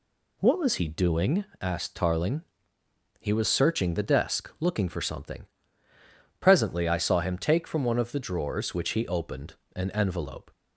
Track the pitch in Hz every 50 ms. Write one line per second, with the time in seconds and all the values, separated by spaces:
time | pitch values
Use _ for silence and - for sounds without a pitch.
0 | _ _ _ _ _ _ _ _ - 220 320 370 330 254 - - 85 76 78 -
1 | 92 87 80 82 90 107 156 202 202 - - _ - 92 87 82 - - _ -
2 | 95 85 82 82 87 98 127 160 - _ _ _ _ _ _ _ _ _ _ _
3 | _ _ _ _ - 104 107 113 110 - - - 131 160 - - 95 87 85 95
4 | 104 - 143 123 - - - - - - - _ 160 180 180 - 95 87 - 87
5 | - - 80 73 71 - 67 67 - _ _ _ _ _ _ _ _ _ _ -
6 | - - - - _ _ _ _ - 185 190 143 117 95 - 87 85 82 85 85
7 | - - 95 87 82 92 92 92 - - 156 165 160 - - 156 131 120 117 120
8 | 117 - - 143 120 - 92 85 73 71 67 90 - - - 90 85 - - 110
9 | 117 - 90 87 82 - 69 67 69 - - _ _ _ _ 92 92 92 - 107
10 | 104 95 87 90 78 67 60 - - - _ _ _ _ _